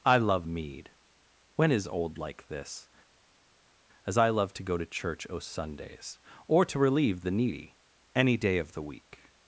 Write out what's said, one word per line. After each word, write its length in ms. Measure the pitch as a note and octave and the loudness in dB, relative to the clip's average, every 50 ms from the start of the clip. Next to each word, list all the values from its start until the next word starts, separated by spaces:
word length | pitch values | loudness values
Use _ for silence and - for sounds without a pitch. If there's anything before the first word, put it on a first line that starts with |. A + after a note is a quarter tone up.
| _ | _
"I 140 | C3 B2+ | 6 6
love 300 | B2 A2+ G#2 F#2+ F#2 E2 | 6 6 4 2 2 0
mead, 460 | E2 E2 E2 D#2+ C#2+ C#2 C#2+ - - _ _ _ _ _ _ _ _ _ _ _ _ _ | -4 -6 -4 -6 -8 -10 -14 -16 -20 _ _ _ _ _ _ _ _ _ _ _ _ _
when 160 | - D#3 D#3+ | 0 2 4
is 160 | C3+ G#2+ F2+ | 4 2 0
old 300 | E2+ - F2 E2+ E2 D#2+ | -2 -2 -2 -2 -2 -4
like 300 | D#2+ D#2 D2+ C#2+ - - | -6 -8 -8 -8 -12 -12
this, 420 | _ D#2 C#2+ C#2 - - - - _ _ - _ _ _ _ _ _ _ _ _ _ _ _ _ _ _ _ _ _ - _ _ | _ -10 -10 -10 -12 -14 -16 -18 _ _ -20 _ _ _ _ _ _ _ _ _ _ _ _ _ _ _ _ _ _ -20 _ _
as 120 | G2+ F#2 | -2 2
I 120 | A#2 A2+ A2+ | 4 4 4
love 240 | A2 G#2+ G2 F2+ - | 4 2 0 -2 -4
to 100 | - F#2+ | -10 -4
go 120 | F#2 F2+ | -4 -2
to 100 | E2+ E2+ | -2 -2
church 400 | - - - - F2 D#2 - - - | -6 -8 -6 -6 -6 -6 -6 -8 -8
o' 100 | F2+ E2 | -8 -10
Sundays 800 | - - - - D#2+ D#2 D2+ C#2 C2+ C#2+ D2 - - - - _ _ - - - - | -10 -8 -8 -8 -8 -8 -10 -12 -14 -16 -16 -16 -16 -16 -16 _ _ -20 -20 -20 -2
or 200 | - D3+ F3 F#3+ | 2 4 4 4
to 120 | - - | 2 2
relieve 440 | C#3+ C#3 C3+ C3+ D3+ D3+ A2+ F#2 F2+ | 2 2 4 4 4 2 2 0 0
the 100 | F2 F2+ | -2 -2
needy 460 | F#2 G#2+ B2 A#2 D#2 C2 D2+ D#2+ - _ _ _ _ _ _ _ _ | 0 2 0 0 -2 -6 -12 -16 -20 _ _ _ _ _ _ _ _
any 220 | B2+ C3 C3 A#2+ | 2 4 4 2
day 220 | G#2+ A2 G2 F#2 | 2 2 2 2
of 160 | F2 D#2 D#2+ - | 2 0 -2 -8
the 80 | E2 | -10
week." 500 | D2+ D2 C#2 - _ _ - - - - _ _ _ | -10 -10 -12 -14 _ _ -20 -20 -20 -20 _ _ _